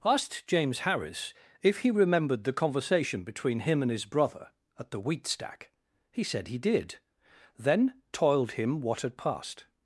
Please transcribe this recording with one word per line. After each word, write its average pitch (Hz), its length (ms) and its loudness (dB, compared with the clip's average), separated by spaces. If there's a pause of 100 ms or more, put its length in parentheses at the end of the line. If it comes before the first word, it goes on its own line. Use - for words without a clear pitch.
Asked - 440 0
James 147 320 2
Harris 110 520 -4 (300)
if 202 180 4
he 247 120 2
remembered 170 520 4
the 131 100 0
conversation 143 720 0
between 117 380 -2
him 151 220 2
and 120 80 2
his 110 140 -4
brother, - 440 -2 (300)
at - 100 -12
the 107 100 -6
wheat 135 280 -4
stack; - 440 -8 (400)
he 233 120 -4
said 101 240 -4
he 117 100 -6
did; 190 380 0 (640)
then 196 440 2 (100)
toiled 139 420 2
him 127 280 -2
what 117 200 -2
had 123 140 -6
passed. - 500 -6 (200)